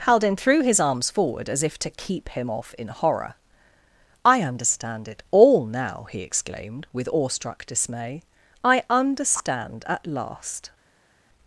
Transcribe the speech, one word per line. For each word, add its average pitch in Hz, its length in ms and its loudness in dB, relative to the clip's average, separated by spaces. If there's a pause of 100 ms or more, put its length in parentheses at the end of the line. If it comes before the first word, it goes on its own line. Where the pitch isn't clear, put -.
Haldin 214 300 4
threw 277 280 4
his 247 160 4
arms 135 320 0
forward 156 360 -2
as 135 140 -2
if 156 180 -2
to - 120 -6
keep - 380 -6
him 123 200 -6
off 113 240 -8
in 117 140 -12
horror. 113 480 -2 (880)
"I 254 160 6
understand 117 680 -4
it 110 220 -14
all 214 380 8
now," 120 420 -6
he 101 120 -8
exclaimed, - 720 -8
with 123 220 -6
awestruck 131 540 -2
dismay. 120 560 -6 (400)
"I 254 260 4
understand 233 960 -2
at - 200 -6
last." - 640 -8 (760)